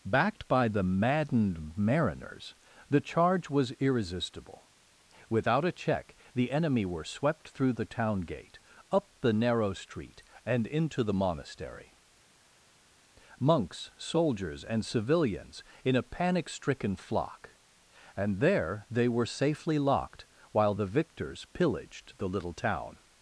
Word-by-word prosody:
Backed 205 - +2
by 130 -4 +5
the 105 -2 0
maddened 100 - +1
mariners 105 +2 0 0.3
the 145 +1 +5
charge 170 -1 +2
was 140 -3 +2
irresistible. 110 - -3 0.6
Without - - +3
a - - +2
check - - -3 0.2
the 125 0 0
enemy 140 - +2
were 85 -3 -6
swept 150 - -2
through 130 -2 +1
the 110 -1 -4
town 110 -5 -1
gate 80 - -12 0.3
up 195 +1 +2
the 120 -5 +3
narrow 110 -3 +2
street - - -13 0.2
and 115 -1 +1
into 150 -2 0
the 105 -2 -1
monastery, 90 -7 -4 1.4
monks, - - +2
soldiers, 105 - -1
and 110 -2 -2
civilians 125 - 0 0.2
in 130 0 +4
a 120 - +1
panic 175 -2 -1
stricken 130 -8 -2
flock, - - -5 0.6
and 100 0 -1
there 100 +2 +2
they 120 +1 +2
were 120 -1 +2
safely 150 - 0
locked 140 -1 0 0.3
while 105 -1 +4
the 105 0 -1
victors 95 - -3
pillaged - - -2
the 95 - -3
little 90 -3 -4
town. - - -3
120 Hz, 130 wpm, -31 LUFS, 100-145 Hz, 1.4 s, by